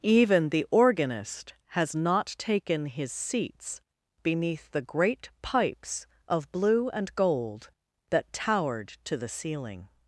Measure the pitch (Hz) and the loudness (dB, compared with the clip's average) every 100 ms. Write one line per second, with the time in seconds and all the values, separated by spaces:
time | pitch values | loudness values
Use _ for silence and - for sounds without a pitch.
0 | 208 226 226 185 156 160 - 220 254 190 | 6 6 8 6 4 0 2 4 4 4
1 | 135 113 98 - - _ _ 180 160 156 | -2 -2 -8 -12 -16 _ _ -2 0 0
2 | 170 190 - - - 202 - 156 147 127 | 2 2 0 -8 -2 -2 0 -2 -2 -6
3 | 135 - - 247 156 _ - - _ _ | -8 -6 -4 -4 -4 _ -16 -16 _ _
4 | _ _ 165 165 170 160 - 151 123 147 | _ _ -2 0 -2 -4 -4 -6 -4 0
5 | 190 262 - _ - 254 185 - - - | 0 0 -12 _ -2 0 0 -4 -12 -12
6 | - _ _ 170 143 180 202 226 247 214 | -12 _ _ -2 -2 0 2 2 0 -4
7 | 196 - 190 139 117 107 - _ _ _ | -6 0 0 2 -4 -10 -16 _ _ _
8 | _ 160 - - - 208 151 113 101 - | _ -2 -2 -6 0 0 0 -4 -8 -16
9 | - 143 117 - 160 151 120 95 98 _ | -6 -6 -6 -8 -6 -6 -8 -10 -16 _